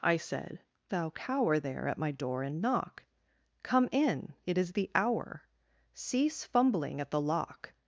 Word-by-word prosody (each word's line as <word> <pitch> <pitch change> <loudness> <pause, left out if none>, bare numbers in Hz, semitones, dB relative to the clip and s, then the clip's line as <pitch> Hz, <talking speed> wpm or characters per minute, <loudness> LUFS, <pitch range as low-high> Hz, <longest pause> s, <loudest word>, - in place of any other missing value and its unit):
I 170 -1 +5
said, 160 0 -6 0.3
Thou 170 -4 -1
cower 250 - +1
There 140 -3 -4
at - - -1
my 155 -1 -1
door 130 -2 -3
and 150 +4 -4
knock? 245 +2 0 0.6
Come 255 0 +4
in! 270 - +1
It 180 0 0
is 180 0 +1
the 200 -2 -1
hour! 230 +4 0 0.4
Cease 300 +5 0
fumbling 245 - +2
at 140 -1 -4
the 150 0 +1
lock! 155 +2 -3
175 Hz, 160 wpm, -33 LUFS, 150-250 Hz, 0.6 s, I